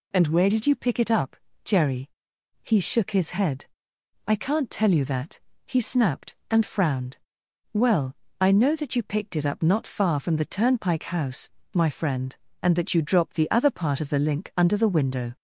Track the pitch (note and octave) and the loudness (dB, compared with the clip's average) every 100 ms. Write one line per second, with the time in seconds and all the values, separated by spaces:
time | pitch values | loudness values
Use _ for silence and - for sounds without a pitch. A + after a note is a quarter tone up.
0 | _ F#3+ D#3 E3 F#3+ G#3+ C#4+ C#4+ B3 A#3 | _ 0 2 2 2 2 0 0 0 -2
1 | A#3 A3 C3+ - _ _ - F#3+ D3 B2+ | 0 0 -2 -10 _ _ 0 2 2 -2
2 | C3+ _ _ _ _ _ - G#3+ - A#3+ | -8 _ _ _ _ _ 0 0 2 -2
3 | G3 F#3+ E3+ F3 F3+ C3 - _ _ _ | 0 0 0 -2 -2 -2 -12 _ _ _
4 | _ _ - G#3+ - D#4 C4+ - G#3+ E3 | _ _ -4 -4 0 -2 -2 0 2 2
5 | C3+ C3 D3+ - - - _ B3+ - B3 | 0 -4 -6 -14 -20 -20 _ -2 2 2
6 | G#3 E3 - - _ A3 A3 - E3 C3 | 2 0 -10 -20 _ -2 0 0 0 0
7 | B2 - _ _ _ _ _ G#3 B3 F3+ | -6 -12 _ _ _ _ _ 0 2 2
8 | C3+ - - _ F#3+ G3 B3+ D#4 C#4+ A#3+ | 0 -8 -20 _ 2 4 2 0 -4 -4
9 | - G#3 - D#3 C#3+ - D#3 G3+ - - | -4 -6 -4 -4 -4 0 0 0 -4 -2
10 | F#3+ D3 - D#3+ D3+ - A#3+ B3+ F#3 E3 | 0 0 -2 -2 -2 0 0 0 0 -2
11 | - F3 C3+ C3 - - _ F3 D#3+ - | -4 -4 -4 -6 -10 -14 _ 0 0 0
12 | D3+ C3 C3 - - - F3+ E3+ - E3+ | -4 -2 -6 -10 -20 -4 0 0 0 -2
13 | D3+ F3+ E3 - D#3 B3 C4+ - D#3+ C#3 | 2 0 0 -2 0 2 0 0 -2 -2
14 | D3 C#3+ D3 D3 - - F3 G3+ A3 E3+ | -2 0 0 -2 -4 0 2 2 2 2
15 | C3+ C3 A#2+ B2 | 0 -2 -6 -8